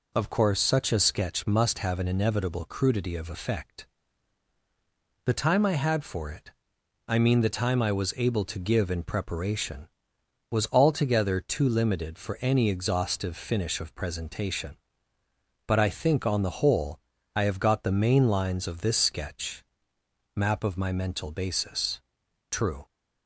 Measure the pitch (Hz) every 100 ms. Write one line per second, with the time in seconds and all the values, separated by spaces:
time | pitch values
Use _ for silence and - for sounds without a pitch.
0 | _ - 104 - 107 98 - 131 - 110
1 | - - 87 - - 104 117 - 95 90
2 | 90 92 107 104 90 87 85 - 135 110
3 | 87 85 80 80 - 113 - - - _
4 | _ _ _ _ _ _ _ _ _ _
5 | _ _ - 120 151 190 202 160 151 160
6 | - 90 76 76 - _ _ _ _ _
7 | - 117 117 120 110 - 120 127 110 98
8 | 95 - 123 113 98 98 90 113 92 87
9 | 82 101 - 82 95 107 - 71 76 _
10 | _ _ _ _ _ 113 - 127 147 151
11 | 135 117 98 92 - - 139 113 113 90
12 | 80 82 - - 127 135 113 92 92 90
13 | 90 - 92 82 - 110 85 - 82 -
14 | 90 85 80 - 101 - 76 - _ _
15 | _ _ _ _ _ _ - 110 107 -
16 | 160 156 110 104 92 - 147 98 73 85
17 | _ _ _ 107 104 95 110 107 - 98
18 | 113 135 127 98 95 92 90 87 110 113
19 | - - 73 - - - _ _ _ _
20 | _ _ _ - 104 107 107 90 95 92
21 | 95 87 87 80 92 - - - - -
22 | _ _ _ _ _ - 104 71 - _
23 | _ _